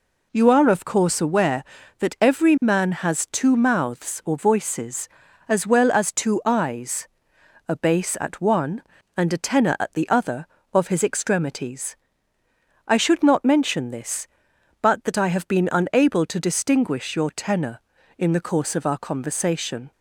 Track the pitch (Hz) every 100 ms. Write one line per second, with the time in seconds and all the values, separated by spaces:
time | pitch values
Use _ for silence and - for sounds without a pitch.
0 | _ _ _ 220 233 262 285 190 - 208
1 | 175 - 156 190 175 131 - - - _
2 | 202 - 233 269 320 302 233 196 185 175
3 | 175 160 - - 262 247 254 214 127 120
4 | - - - 151 208 220 - - 117 127
5 | - _ _ _ - 220 202 240 247 -
6 | 208 - 226 208 220 233 151 120 123 -
7 | - _ _ _ _ _ - 160 165 170
8 | 180 - - - 190 208 139 208 _ _
9 | _ - 175 170 - 269 208 - - -
10 | 160 240 - 123 - _ _ 190 170 180
11 | 208 - - 185 147 - 127 131 - -
12 | _ _ _ _ _ _ _ _ - 226
13 | - 330 285 269 254 302 269 165 123 117
14 | - - - _ _ _ _ _ 214 -
15 | 220 196 190 180 - 185 180 175 185 254
16 | 285 180 160 180 175 - - 269 240 131
17 | - - 156 - - 196 131 113 _ _
18 | _ - 175 170 - 165 147 165 147 143
19 | - 139 135 - 175 165 - 120 131 _